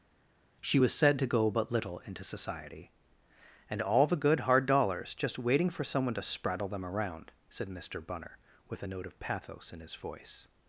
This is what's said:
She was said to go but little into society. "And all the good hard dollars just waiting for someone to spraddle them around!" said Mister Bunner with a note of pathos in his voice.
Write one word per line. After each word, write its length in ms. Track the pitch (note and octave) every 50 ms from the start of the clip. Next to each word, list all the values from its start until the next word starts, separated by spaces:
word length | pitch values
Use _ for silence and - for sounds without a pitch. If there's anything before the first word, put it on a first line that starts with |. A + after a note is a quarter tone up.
| _ _ _ _ _ _ _ _ _ _ _ _
She 180 | - - -
was 160 | C#3 C3 A2+ -
said 260 | - D#3 C#3+ D3 C3
to 60 | C#3
go 260 | B2 - A2+ A2 A2
but 200 | G#2 A2+ G#2+ -
little 280 | A#2 A2+ G#2+ F#2+ F2 F#2
into 240 | - - F#2+ -
society. 680 | F#2+ - - G2 - - E2+ D#2 D#2 D2+ D2+ D#2+ F2+ - _ _ _ _ _ _ _ _ _ _ - - - - _ _
"And 140 | A2 G#2
all 240 | G#2 G2 G#2 B2 D3
the 100 | D3 E3+
good 240 | D3 D3 C#3+ D#3 D3
hard 240 | A2 A#2 B2+ C3 C3
dollars 500 | C3 C#3 C#3 B2 G2 F2+ F2+ - - -
just 240 | - - C3 - -
waiting 300 | A#2 A#2+ C3 D3 F3 F3+
for 160 | - - -
someone 300 | - - C#3 C3 B2+ A2+
to 80 | G2+
spraddle 480 | F#2 - - - - F#2+ F#2 F#2 G2+ F#2+
them 160 | G2+ F#2+ F#2
around!" 440 | F2+ F#2 G#2 G#2+ F#2 E2 D#2+ D#2 - _ _ _ _
said 180 | - - A2+ G2
Mister 320 | F#2 F2 - - - E2+
Bunner 380 | D#2+ - F2+ E2+ D#2+ - - _ _ _ - _ _
with 160 | - A2+ -
a 60 | -
note 200 | F#2+ F#2+ F#2 F#2
of 120 | F2+ - _
pathos 540 | - - A2+ F#2 - - E2+ - - -
in 80 | - D#2+
his 160 | E2 - -
voice. 500 | - - E2+ D2 - - - - - - _ _ _ _